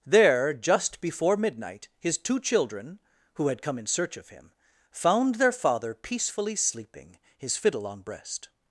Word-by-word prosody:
There, 155 Hz, -, +6 dB
just 115 Hz, -, +1 dB
before 170 Hz, +4 st, +1 dB
midnight, 115 Hz, -, -5 dB
his 170 Hz, -2 st, 0 dB
two 250 Hz, +10 st, -1 dB
children, 150 Hz, -, -1 dB, 0.4 s
who 150 Hz, -, 0 dB
had 130 Hz, -, -3 dB
come 145 Hz, -3 st, -4 dB
in 110 Hz, -3 st, -12 dB
search -, -, -1 dB
of -, -, -17 dB
him, -, -, -23 dB, 0.4 s
found 240 Hz, +9 st, +2 dB
their 255 Hz, +1 st, +5 dB
father 120 Hz, -, -1 dB
peacefully 215 Hz, -, -3 dB
sleeping, 115 Hz, -, -2 dB, 0.2 s
his -, -, -2 dB
fiddle 105 Hz, -, 0 dB
on 100 Hz, 0 st, -12 dB
breast. 90 Hz, -, -10 dB
165 Hz, 160 wpm, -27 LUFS, -, 0.4 s, There